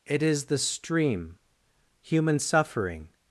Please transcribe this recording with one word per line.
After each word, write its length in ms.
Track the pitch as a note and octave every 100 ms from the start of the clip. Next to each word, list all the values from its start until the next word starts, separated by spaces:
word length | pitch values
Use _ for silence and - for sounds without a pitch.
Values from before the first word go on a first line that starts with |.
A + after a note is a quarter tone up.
It 180 | - C#3+
is 220 | D#3 D3
the 120 | C3+ C#3
stream 800 | - - - E3 D3+ G2 E2 F2 _ _ _ _ _ _
human 380 | - D#3+ D#3 D3
suffering. 680 | - D#3+ D#3 A#2+ F#2 E2 D#2 _ _